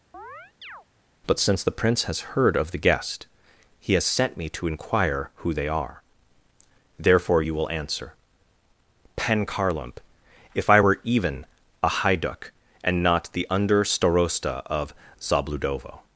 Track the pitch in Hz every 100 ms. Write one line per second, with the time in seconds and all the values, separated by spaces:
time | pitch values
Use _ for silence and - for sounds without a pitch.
0 | _ 359 466 554 762 _ - - _ _
1 | _ _ - - - 95 - - 113 120
2 | - 82 - - 123 78 80 78 90 78
3 | - - - _ _ _ _ _ - 90
4 | - - 127 - - - 85 78 - 110
5 | 87 69 78 - 87 76 73 78 64 -
6 | _ _ _ _ _ _ _ _ _ -
7 | - 90 - 85 78 78 78 80 76 -
8 | - _ _ _ _ _ _ _ _ _
9 | _ - - 107 101 - 95 78 62 -
10 | - _ _ - - 120 - 104 101 98
11 | 113 120 85 67 - _ _ _ 82 -
12 | 101 90 80 - - _ _ _ - 90
13 | 87 85 - 90 - 95 101 104 101 -
14 | 90 87 85 - 78 65 - 76 73 -
15 | - - - 76 71 71 71 69 - -
16 | _